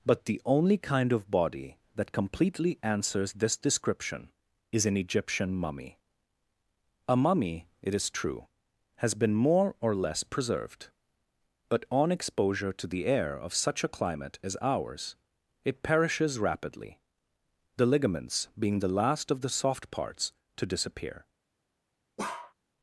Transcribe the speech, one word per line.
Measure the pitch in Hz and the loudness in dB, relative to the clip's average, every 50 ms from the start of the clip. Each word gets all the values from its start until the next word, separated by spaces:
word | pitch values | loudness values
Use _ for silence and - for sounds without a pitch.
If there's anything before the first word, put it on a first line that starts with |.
| _ | _
But | - 120 - _ | 4 2 2 _
the | - 107 - _ | -4 -4 -2 _
only | 117 135 147 170 185 208 | 2 4 6 6 6 4
kind | - - - 143 131 127 123 123 | 4 2 0 0 2 4 4 2
of | 110 98 101 | 2 2 2
body | 98 90 85 76 - 67 67 67 - _ _ _ _ | 2 2 2 2 -2 -6 -12 -12 -16 _ _ _ _
that | - 101 - | -4 -4 -2
completely | - - 101 95 - - 165 190 - - 160 180 151 _ | 0 0 0 0 2 2 2 2 2 0 -2 -2 -2 _
answers | - 110 107 104 104 - - 101 98 95 - | -2 0 0 0 -2 -2 0 -2 -2 -2 -2
this | 98 110 110 - | -2 0 0 0
description | - - 143 - - - - 98 _ - - - 62 - - _ _ _ _ _ _ _ _ | 0 0 0 0 2 0 -2 -2 _ -6 -8 -8 -10 -12 -16 _ _ _ _ _ _ _ _
is | - 110 101 | 0 2 2
an | 107 98 | 4 2
Egyptian | 98 92 90 - 107 - - - - 104 92 95 | 2 0 2 0 0 0 0 -2 -2 -2 0 0
mummy. | 92 87 78 71 67 64 64 - _ _ _ _ _ _ _ _ _ _ _ _ _ _ _ _ _ _ _ _ _ _ | -2 -2 -4 -4 -8 -12 -12 -16 _ _ _ _ _ _ _ _ _ _ _ _ _ _ _ _ _ _ _ _ _ _
A | - 127 | 2 4
mummy, | 123 135 165 196 175 107 85 82 82 - _ _ _ - | 4 6 4 4 4 2 0 -2 -6 -10 _ _ _ -4
it | 95 95 | -2 0
is | 101 - - | 0 -2 -2
true, | - - - 82 65 53 - _ _ _ _ _ _ _ _ _ _ | -4 -4 -4 -4 -4 -6 -12 _ _ _ _ _ _ _ _ _ _
has | - - 113 104 | -2 -2 -2 2
been | 107 117 107 104 | 2 2 2 4
more | 107 123 147 170 185 196 196 - _ | 4 4 4 4 4 4 2 -2 _
or | - 113 104 | -2 0 0
less | 95 92 78 78 - - | 0 0 -2 -2 -4 -6
preserved; | _ - 143 131 117 95 67 55 - - _ - - _ _ _ _ _ _ _ _ _ _ _ _ _ _ _ _ | _ -4 -4 -2 -2 -2 -2 -4 -8 -12 _ -20 -20 _ _ _ _ _ _ _ _ _ _ _ _ _ _ _ _
but | 113 113 - _ | -2 -2 -2 _
on | 123 135 151 170 | 0 2 2 2
exposure | 180 175 - - _ - 101 98 98 98 101 98 92 | 0 -2 -4 -4 _ 0 2 2 0 0 -2 -4 -6
to | - - | -6 -8
the | 85 90 92 76 | -6 -4 -2 0
air | 113 139 123 85 73 71 | 0 0 0 0 -2 -4
of | 65 - 87 - | -6 -8 -4 -4
such | - - 147 - - - | 0 0 0 0 -2 -4
a | - | -4
climate | - - 110 90 82 73 69 71 - - | -2 -2 -2 -2 -2 -4 -8 -12 -12 -10
as | - 98 95 - | -8 -8 -6 -2
ours | - 135 135 101 71 58 69 - - - - _ _ _ _ _ _ _ _ _ _ | -2 0 0 0 -2 -4 -8 -10 -10 -12 -12 _ _ _ _ _ _ _ _ _ _
it | 135 131 _ - | -4 -4 _ 0
perishes | - 160 160 165 160 - - 160 151 135 117 | 2 2 4 4 2 2 0 0 0 0 0
rapidly, | 104 87 78 - - 73 - - 53 52 - _ _ _ _ _ _ _ _ _ _ _ _ _ _ _ _ | 0 0 0 -2 -6 -10 -10 -12 -14 -14 -16 _ _ _ _ _ _ _ _ _ _ _ _ _ _ _ _
the | - 123 | 2 4
ligaments | 120 139 147 143 107 87 71 60 - - - - - _ | 4 4 4 2 2 0 -2 -4 -4 -6 -6 -6 -6 _
being | 107 110 104 104 101 | -2 0 0 2 2
the | 98 92 92 | 2 2 2
last | 101 107 127 151 147 - - | 2 2 2 0 0 0 -2
of | 143 131 | -2 -2
the | 131 127 | -2 -4
soft | - - - 135 131 - - - | -2 0 0 0 0 -2 -8 -8
parts | - - 69 53 - - - - _ _ _ _ _ | -6 -6 -6 -6 -6 -6 -6 -6 _ _ _ _ _
to | - - | -6 -4
disappear. | 90 92 - - - _ - - 67 - - - _ _ _ _ _ _ _ _ _ _ _ _ _ _ _ _ _ _ - 202 - - - - - _ _ _ _ _ _ | -2 -2 -4 -4 -6 _ -8 -8 -8 -10 -12 -18 _ _ _ _ _ _ _ _ _ _ _ _ _ _ _ _ _ _ -8 -8 -8 -8 -10 -14 -18 _ _ _ _ _ _